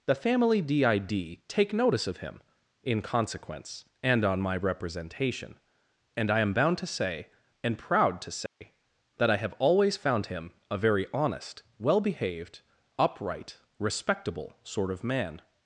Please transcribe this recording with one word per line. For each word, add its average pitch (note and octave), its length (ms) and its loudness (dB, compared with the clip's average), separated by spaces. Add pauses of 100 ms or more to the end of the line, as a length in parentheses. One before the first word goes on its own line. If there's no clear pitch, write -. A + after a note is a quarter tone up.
The C3+ 80 4
family A#3 460 2
DID G#2 840 2
take G#3 260 2
notice G#3+ 340 2
of F2+ 100 -4
him, - 240 -10 (420)
in G#2+ 200 0
consequence, - 840 -4 (160)
and B2 240 4
on F#2+ 160 2
my F#2+ 160 0
representation; F#2 1000 -4 (580)
and A2 140 0
I A2 80 4
am G#2 140 2
bound D3+ 260 2
to F3+ 80 -8
say F2+ 400 -4 (360)
and A#2 140 0
proud C#3+ 460 2
to F2 80 -10
say - 400 -12 (480)
that A#2 100 4
I G#2 80 4
have G#2 220 -4
always G3 380 4
found A#2+ 280 0
him E2+ 280 -8 (180)
a G#2 60 -2
very G2+ 360 4
honest, B2 480 -4 (160)
well D#3 240 2
behaved, G2 600 -4 (360)
upright, F#2 600 -2 (200)
respectable G2+ 760 -2 (100)
sort F#2+ 260 -2
of F#2 140 -6
man. A2+ 400 -4 (220)